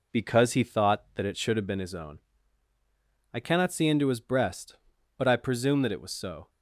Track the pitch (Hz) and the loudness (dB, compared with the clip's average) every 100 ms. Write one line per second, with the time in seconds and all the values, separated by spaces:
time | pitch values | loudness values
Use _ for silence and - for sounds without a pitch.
0 | _ 117 101 117 120 131 117 113 101 107 | _ -4 2 4 4 2 0 2 2 2
1 | _ - 98 87 - 110 95 98 92 90 | _ -4 -4 -4 -2 -2 -2 -6 -6 -10
2 | 76 76 _ _ _ _ _ _ _ _ | -12 -16 _ _ _ _ _ _ _ _
3 | _ _ _ 120 - 170 180 - 160 151 | _ _ _ -10 -2 0 0 0 2 2
4 | 143 123 - 127 101 - - - _ _ | 2 -2 -2 0 0 -4 -18 -20 _ _
5 | _ - 127 120 - 123 135 143 127 82 | _ -2 2 2 0 -2 2 2 0 -4
6 | 85 - 98 76 - _ | -8 -10 -10 -12 -16 _